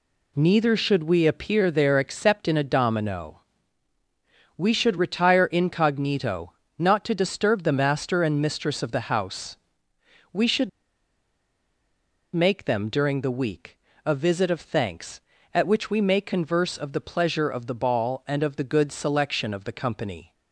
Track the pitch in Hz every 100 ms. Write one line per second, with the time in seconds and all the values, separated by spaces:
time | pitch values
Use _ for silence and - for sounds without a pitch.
0 | _ _ _ 143 160 214 226 220 - 196
1 | 156 175 160 - - 214 190 151 143 139
2 | 135 - - 208 - 156 139 139 120 110
3 | 104 92 78 76 _ _ _ _ _ _
4 | _ _ _ _ _ - 196 226 240 170
5 | 180 - 180 185 185 170 180 - 156 139
6 | 143 139 127 90 85 _ _ - 175 208
7 | - 196 190 - 208 220 165 135 139 151
8 | - 180 160 147 151 - 151 139 127 123
9 | 113 120 95 - - - _ _ _ _
10 | _ _ _ 175 233 - 226 _ _ _
11 | _ _ _ _ _ _ _ _ _ _
12 | _ _ _ 170 180 202 - 110 107 143
13 | 143 139 135 123 123 87 - _ _ _
14 | - 143 170 170 180 170 - 160 110 85
15 | - - _ _ _ 170 156 214 - 214
16 | 196 196 - 185 156 170 180 - 143 143
17 | - - 170 156 151 123 120 120 127 120
18 | 117 131 - 143 151 139 135 151 147 -
19 | 151 147 143 - 113 101 92 - 127 107
20 | 104 85 - _ _